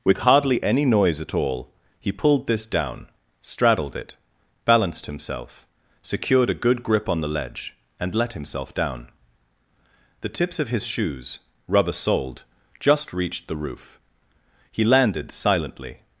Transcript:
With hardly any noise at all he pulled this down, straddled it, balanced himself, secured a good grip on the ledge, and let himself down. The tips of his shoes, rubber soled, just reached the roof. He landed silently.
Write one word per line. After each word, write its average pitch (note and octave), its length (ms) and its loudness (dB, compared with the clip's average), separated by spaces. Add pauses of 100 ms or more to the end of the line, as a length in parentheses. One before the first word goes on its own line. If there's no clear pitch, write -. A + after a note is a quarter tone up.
With G2 160 4
hardly C3+ 440 4
any B2 220 2
noise G2 360 4
at - 120 -8
all C2+ 360 -2 (300)
he G2 120 -2
pulled C#3+ 360 2
this A2 180 -2
down, B1+ 420 -4 (340)
straddled G#2+ 540 0
it, - 200 -10 (500)
balanced A#2 400 2
himself, C2 600 -8 (360)
secured B2+ 480 2
a F2+ 60 -2
good B2 280 2
grip G#2+ 240 0
on E2 140 0
the D#2 60 -2
ledge, C#2 480 -6 (240)
and F2+ 160 -4
let A#2 180 -2
himself C#2+ 400 -6
down. C2 340 -4 (1120)
The A2 80 -6
tips E3+ 300 -4
of C3+ 100 -2
his A2+ 160 -2
shoes, C#2+ 540 -4 (280)
rubber F#2 240 4
soled, C#2+ 520 -2 (360)
just - 340 2
reached F2+ 340 -4
the E2 80 -4
roof. C#2+ 440 -10 (720)
He A2 120 -2
landed A2 480 2
silently. D2 680 -2 (220)